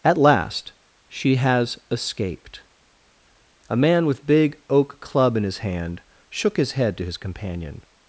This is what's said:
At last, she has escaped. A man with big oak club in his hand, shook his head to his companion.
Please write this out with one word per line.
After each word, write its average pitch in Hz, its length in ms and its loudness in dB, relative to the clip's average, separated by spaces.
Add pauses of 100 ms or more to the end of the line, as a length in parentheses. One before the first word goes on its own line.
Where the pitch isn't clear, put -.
At 160 140 2
last, 139 560 2 (340)
she - 280 0
has 123 440 0 (120)
escaped. - 720 -8 (1040)
A 117 80 -2
man 165 300 2
with 135 200 -2
big 151 440 2
oak 143 300 0
club 131 360 0
in 104 80 0
his 95 160 -4
hand, 87 420 -6 (280)
shook - 260 -4
his 139 160 -2
head 113 260 -2
to 87 80 -6
his 87 120 -8
companion. 87 680 -10 (260)